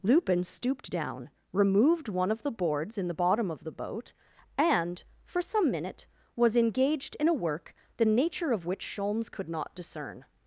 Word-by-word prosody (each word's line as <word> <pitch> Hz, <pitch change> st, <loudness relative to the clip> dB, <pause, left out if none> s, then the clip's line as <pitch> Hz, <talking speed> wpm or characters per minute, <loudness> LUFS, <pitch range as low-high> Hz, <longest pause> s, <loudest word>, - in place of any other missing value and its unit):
Lupin 205 Hz, -, +4 dB
stooped 250 Hz, +8 st, -2 dB
down, -, -, -4 dB, 0.2 s
removed 210 Hz, -, +4 dB
one 185 Hz, 0 st, +1 dB
of 220 Hz, -, -3 dB
the 285 Hz, -, -2 dB
boards 175 Hz, +1 st, -2 dB
in 185 Hz, -2 st, -1 dB
the 175 Hz, -, -2 dB
bottom 180 Hz, +4 st, +2 dB
of 160 Hz, -1 st, -7 dB
the 160 Hz, -, -6 dB
boat, 225 Hz, -, -8 dB, 0.4 s
and, 175 Hz, -, +2 dB, 0.2 s
for 355 Hz, -, -1 dB
some 420 Hz, +1 st, +2 dB
minute, -, -, -5 dB, 0.3 s
was 235 Hz, -1 st, +4 dB
engaged 260 Hz, +5 st, +2 dB
in 300 Hz, -, +3 dB
a 340 Hz, -, +4 dB
work 165 Hz, -, -3 dB, 0.2 s
the 230 Hz, -, +4 dB
nature 265 Hz, +7 st, +2 dB
of 200 Hz, -7 st, -1 dB
which 180 Hz, +3 st, -3 dB
Sholmes 210 Hz, +2 st, -2 dB
could 195 Hz, -, -7 dB
not 160 Hz, -2 st, -5 dB
discern. 180 Hz, -1 st, -7 dB
215 Hz, 180 wpm, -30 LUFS, 180-260 Hz, 0.4 s, Lupin